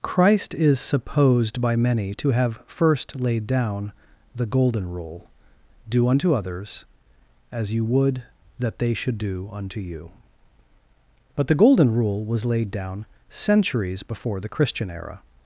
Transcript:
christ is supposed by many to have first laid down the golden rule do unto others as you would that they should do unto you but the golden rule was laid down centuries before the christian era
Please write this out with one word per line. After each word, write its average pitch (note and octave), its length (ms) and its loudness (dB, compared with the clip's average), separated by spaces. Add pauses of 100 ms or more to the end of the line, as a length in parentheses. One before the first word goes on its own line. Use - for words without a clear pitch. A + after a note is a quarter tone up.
christ G3 520 2
is D3 260 4
supposed B2+ 800 2
by A#2 140 0
many A#2 400 0
to C#3+ 160 0
have A#2+ 340 0
first - 500 0
laid A#2 320 -2
down G#2 440 -2 (440)
the A#2+ 100 -2
golden A2 440 0
rule F2 400 -10 (580)
do A#2+ 200 2
unto C#3+ 260 2
others F#2+ 520 -6 (680)
as A2 200 -4
you A2+ 140 0
would C3 380 0 (360)
that A#2+ 200 -4
they A#2+ 140 0
should A#2 240 -4
do G2 340 -6
unto G2+ 280 -8
you E2+ 320 -10 (1200)
but C#3 120 -2
the D#3 80 4
golden F3 380 6
rule G#2+ 320 0
was A2 200 -2
laid A#2 260 -2
down F#2+ 340 -8 (240)
centuries A#2 760 0
before G#2 360 -6
the G2 100 -8
christian - 400 -2
era D#2+ 320 -12 (240)